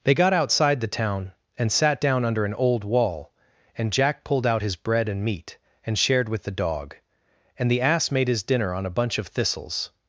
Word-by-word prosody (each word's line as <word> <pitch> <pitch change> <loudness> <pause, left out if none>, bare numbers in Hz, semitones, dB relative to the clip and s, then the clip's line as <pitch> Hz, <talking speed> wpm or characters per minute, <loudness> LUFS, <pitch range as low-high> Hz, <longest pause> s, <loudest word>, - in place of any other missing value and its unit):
They 140 - +6
got 180 +6 +4
outside 150 -5 +3
the 115 - -2
town, 100 -4 -4 0.2
and 115 -3 -1
sat 150 +1 +3
down 130 -4 +2
under 110 -2 0
an 100 - -3
old 125 -3 +1
wall, 105 -8 -1 0.5
and 110 -3 -2
Jack 140 +5 +2
pulled 135 -4 0
out 115 -2 +1
his 100 -4 -2
bread 115 +4 -1
and 100 0 -4
meat, 105 -7 -5 0.3
and 110 -2 -2
shared 125 -2 +3
with 110 -5 -4
the 100 - -6
dog; 75 -6 -4 0.6
and 120 -1 0
the 125 +1 +2
ass 160 +5 +3
made 130 -2 +1
his 115 -6 0
dinner 110 -8 0
on 95 +1 -4
a - - -4
bunch 120 +6 -1
of 105 - -5
thistles. - - -2
115 Hz, 215 wpm, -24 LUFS, 105-130 Hz, 0.6 s, They